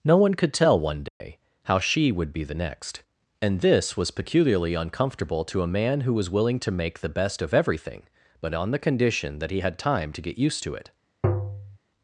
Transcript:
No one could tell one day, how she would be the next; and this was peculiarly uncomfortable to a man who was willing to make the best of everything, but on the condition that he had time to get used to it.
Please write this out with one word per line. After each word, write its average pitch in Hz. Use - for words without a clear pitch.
No 160
one 202
could 170
tell 151
one 76
day, -
how 95
she 143
would 85
be 80
the 76
next; -
and 98
this 147
was 90
peculiarly 101
uncomfortable 82
to -
a 87
man 123
who 123
was 104
willing 113
to 110
make 85
the 80
best 98
of 82
everything, 82
but 80
on 90
the 143
condition 117
that 80
he 95
had 92
time 95
to 82
get 82
used 147
to -
it. -